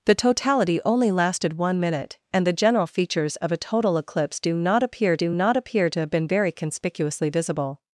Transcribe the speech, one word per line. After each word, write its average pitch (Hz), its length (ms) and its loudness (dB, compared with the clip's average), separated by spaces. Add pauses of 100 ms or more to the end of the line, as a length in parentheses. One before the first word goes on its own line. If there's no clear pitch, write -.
The 208 100 6
totality 247 680 2
only 233 280 2
lasted 175 480 0
one 180 200 0
minute, 170 380 -4 (160)
and 185 140 2
the 180 60 2
general 208 340 2
features 160 480 -2
of 165 160 -4
a 170 60 0
total 214 420 0
eclipse 151 400 -4
do 165 160 -2
not 185 260 2
appear 214 340 0
do 170 160 -2
not 185 260 0
appear 214 340 0
to 170 100 -4
have 156 100 -4
been 160 180 0
very 185 240 0
conspicuously 156 760 -4
visible. 147 500 -4 (180)